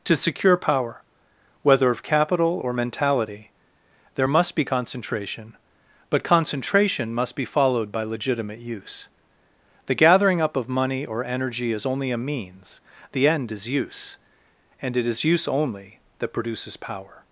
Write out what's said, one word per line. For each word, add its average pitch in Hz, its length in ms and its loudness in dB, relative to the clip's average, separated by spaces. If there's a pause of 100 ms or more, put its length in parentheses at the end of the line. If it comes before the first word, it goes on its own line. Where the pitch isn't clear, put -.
To 170 100 6
secure 180 420 2
power, 135 460 -2 (580)
whether 131 300 6
of 113 100 -4
capital 165 640 2
or 123 100 -2
mentality, 120 760 -2 (640)
there 131 120 2
must 156 300 2
be 151 80 0
concentration, 113 960 -6 (500)
but 143 140 0
concentration 160 920 0
must 120 220 -2
be 135 100 -4
followed 127 460 2
by 110 140 -4
legitimate 110 560 -4
use. 117 480 -10 (800)
The 131 100 0
gathering 185 440 6
up 156 160 0
of 120 120 -2
money 131 360 0
or 117 200 -4
energy 123 480 -2
is 107 120 -2
only 135 280 -2
a 120 60 -2
means; 107 600 -8 (300)
the 131 160 2
end 147 240 2
is 104 180 -6
use; - 500 -4 (600)
and 123 160 -4
it 120 100 2
is 117 180 -2
use 165 240 2
only 120 520 -4 (200)
that 117 140 -4
produces 113 420 -6
power. - 560 -12